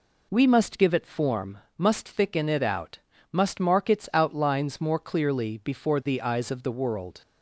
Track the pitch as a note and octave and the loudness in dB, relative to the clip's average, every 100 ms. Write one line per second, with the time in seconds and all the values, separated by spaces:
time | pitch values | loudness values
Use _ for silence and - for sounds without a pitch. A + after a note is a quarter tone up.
0 | _ _ _ G#3 C4 A#3+ - - F#3 E3 | _ _ _ 2 6 6 2 2 2 2
1 | - - C#3+ A2 G2 G#2 _ - F#3+ G#3+ | -2 -2 0 0 -4 -12 _ 0 0 0
2 | - - G3 E3 D3+ D3+ A#2 F#2+ D#2 - | -6 -2 -2 0 0 0 0 -2 -8 -18
3 | _ _ _ E3+ G3 - F3+ F#3 - G#3 | _ _ _ -2 -2 0 2 2 2 -2
4 | - D#3+ D#3+ D3 D3 C#3 D3 - D#3 D#3 | 0 0 0 0 0 0 -4 -4 -4 -4
5 | - E3+ D3 C3+ A2 A2 - C3+ D3+ D3 | -2 -2 0 -2 -4 -6 -8 -4 -2 -2
6 | C#3+ B2+ A#2+ A#2+ A#2+ C3 B2+ A#2 B2+ G#2+ | 0 -2 -2 -2 -4 -4 -6 -4 -4 -4
7 | F2+ - _ _ | -8 -14 _ _